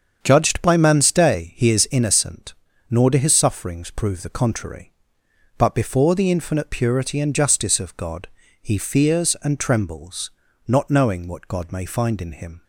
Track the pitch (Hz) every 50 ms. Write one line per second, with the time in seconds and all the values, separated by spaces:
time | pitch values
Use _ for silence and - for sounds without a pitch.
0 | _ _ _ _ _ - 131 156 160 - - - - 175 170 170 156 156 151 147
1 | 139 - - 180 170 147 107 85 85 82 - - 120 117 110 104 - - - 131
2 | 117 101 - - - 90 85 - _ - - _ _ _ _ _ _ _ 113 117
3 | 123 131 143 139 131 160 - - - 131 - - - 90 85 85 85 - - -
4 | - 104 92 85 - 80 _ - 123 117 104 - - - - - - _ _ _
5 | _ _ _ _ _ _ _ _ _ _ _ _ 123 110 _ - 107 - - 127
6 | 139 165 180 185 196 185 180 170 - - 156 151 147 _ - - 123 120 123 135
7 | 131 - - 143 147 147 131 147 147 135 - - - 98 - - 95 85 - -
8 | 90 82 80 85 - - - _ _ _ _ _ - - 104 95 - - - 139
9 | 147 151 160 170 170 - - - - 147 147 131 - - 127 110 101 80 82 76
10 | 76 92 - - - - _ _ _ _ _ _ _ - 117 139 - - 147 139
11 | 135 113 95 90 87 87 85 - - _ 98 90 85 82 92 92 92 - - 123
12 | 120 117 113 95 90 85 78 - 90 85 82 85 _